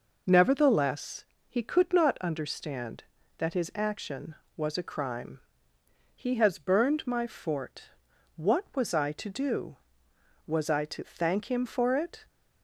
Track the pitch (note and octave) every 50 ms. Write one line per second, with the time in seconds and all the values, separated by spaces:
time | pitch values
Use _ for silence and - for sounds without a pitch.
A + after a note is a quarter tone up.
0 | _ _ _ _ _ F#3 F3+ F3+ F3+ G#3+ C#4 - D4+ C#4 A3+ D#3 C#3+ C#3 C#3 -
1 | - - - - - _ _ _ _ _ _ A#3+ A3+ - - F4+ F4+ - - F4+
2 | E4 C#4+ - - - F3 D#3+ D#3 D3+ - - - - D#3 C#3 B2+ B2 A2+ B2 B2
3 | - _ _ _ _ _ _ - E3+ E3 - F3+ E3+ - _ G3+ G#3+ G#3+ G#3 -
4 | - - D3 C3 C#3 E3 D#3 - _ _ _ - D#3 D3+ - F3+ E3 - - -
5 | C#3+ B2+ A#2+ A#2+ B2+ - C3+ C3 _ _ _ _ _ _ _ _ _ _ _ _
6 | _ _ _ _ - B3+ B3+ G#3+ A#3 G3+ - - - - F#3 G#3 A#3+ C#4 D4+ D4+
7 | - B3 B3 A#3+ A#3 A#3 - - - D#3+ D3+ C#3 B2+ - _ - - - - _
8 | _ _ _ _ _ _ _ - D3+ F#3 B3 F4+ - - - C#4 A#3+ - - D#3
9 | C#3+ D3 D3+ - - G#3 G3 - C#4 C#4+ A3+ C#3+ - - - _ _ _ _ _
10 | _ _ _ _ _ _ _ _ _ - D#3 D#3+ D3 - D3+ D3 D3+ D3 - -
11 | - - - - F3 E3 F3+ G#3 - - B3+ B3 B3 - - - A#3+ B3 B3+ C#4
12 | E4+ - - - - _ _ _ _ _ _ _